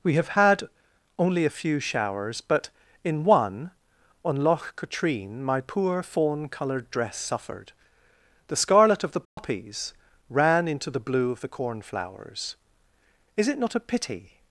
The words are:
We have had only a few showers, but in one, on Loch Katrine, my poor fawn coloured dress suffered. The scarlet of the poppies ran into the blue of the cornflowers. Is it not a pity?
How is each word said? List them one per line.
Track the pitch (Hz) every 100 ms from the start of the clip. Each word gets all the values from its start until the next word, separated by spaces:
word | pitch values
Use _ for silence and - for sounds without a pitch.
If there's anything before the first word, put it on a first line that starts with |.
We | 185
have | 151 165
had | 202 202 202 - _ _ _ _ -
only | 180 175
a | 151
few | - 165 147
showers, | - 127 104 98 104 117
but | - 156 - _ _ _
in | 180 156
one, | 170 190 104 98 165 _ _ _ _ _
on | 175 139
Loch | 151 165 -
Katrine, | - - - 175 120 95 117
my | 135 131
poor | 131 196 190 180
fawn | 175 - 156 147 151
coloured | - 139 135 120
dress | 123 110 -
suffered. | - 120 - 95 98 _ _ _ _ _ _ _ -
The |
scarlet | - - 196 214 196
of | 170
the | 170
poppies | - - - 101 110 - - _ _ _ _
ran | 127 156 165 170
into | 143 -
the | 127
blue | 113 127 123
of | 120
the | -
cornflowers. | - 123 110 - 101 90 95 - - - - _ _ _ _ _ _ _ -
Is | 214
it | 294
not | 233
a | 240
pity? | - 240 - 90 98 _ _